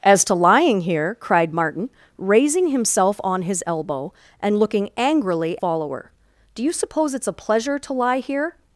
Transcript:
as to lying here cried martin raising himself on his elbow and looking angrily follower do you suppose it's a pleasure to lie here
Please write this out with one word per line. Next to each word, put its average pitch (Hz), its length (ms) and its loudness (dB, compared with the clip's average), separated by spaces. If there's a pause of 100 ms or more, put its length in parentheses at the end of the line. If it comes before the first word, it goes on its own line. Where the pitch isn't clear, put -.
as 196 220 6
to 202 100 2
lying 202 460 4
here 165 340 -2
cried 170 380 0
martin 165 360 -2 (280)
raising 285 500 2
himself 214 560 0
on 185 200 -2
his 175 240 -4
elbow 156 460 -6 (280)
and 208 180 0
looking 208 380 0
angrily 190 640 0
follower 160 540 -4 (440)
do 226 80 -8
you 320 100 -2
suppose 302 420 -2
it's 247 120 -6
a 196 60 -4
pleasure 226 460 -2
to - 140 -10
lie 254 260 0
here 277 380 -6 (180)